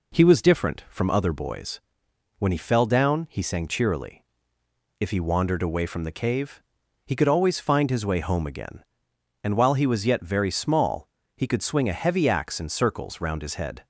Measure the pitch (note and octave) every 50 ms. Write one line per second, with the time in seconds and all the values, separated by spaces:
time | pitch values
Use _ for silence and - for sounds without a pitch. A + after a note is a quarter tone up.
0 | _ _ - - E3 F3 F3 A#2 - F3 E3 - - E2+ - - - - - -
1 | F#2 F#2 - G#2 F2 F2 D#2 C#2 C#2 C2 A1+ G1+ - - - - _ _ _ _
2 | _ _ _ _ _ _ _ _ G2+ F#2+ F2+ D#2+ - - A#2+ A#2 A#2+ A2 A#2+ B2+
3 | C#3 C#3+ D3 D#3+ E3 - - G#2 F2+ - - F2 E2 D#2+ - - B2 G#2+ E2+ C#2
4 | A#1 G1+ G1+ _ _ _ _ _ _ _ _ _ _ _ _ _ _ _ _ _
5 | G#2 - - F#2 E2 E2 E2+ F2+ F#2 F2+ F#2 E2 F#2+ E2+ D#2+ E2+ F2 E2+ - F2+
6 | E2 D#2+ - - - A#2 B2 C3+ C#3+ C#3+ - - _ _ _ _ _ _ _ _
7 | _ - C3 - D3+ C#3+ D3 F3 F#3 F#3 F3 - - - C#3+ C#3+ D3 B2+ B2+ A#2
8 | G#2+ G2 F#2 F2 D#2 F2 F#2 E2+ D#2 C#2+ C2 B1 G#1 G1+ - - _ _ _ _
9 | _ _ _ _ _ _ _ _ - G#2 G#2 G#2+ A#2+ C3 C#3 C3 D3 C3 A#2+ G#2
10 | G2 A#2+ B2 - - E2 G2 G2+ G#2 F#2+ - - - - D#3 D#3+ B2+ D2 G1+ -
11 | - _ _ _ _ _ _ _ C3+ - - G#2+ - - - D3 C3 G#2 F2 -
12 | - F3 F3 F#3+ D#3 B2+ G2+ D#2 C#2+ - - - E2+ D2+ - - B2 A2+ - -
13 | B1+ G1+ - - E2+ D#2+ D#2 D#2 D2 D2 - - D#2+ C2+ A1 - _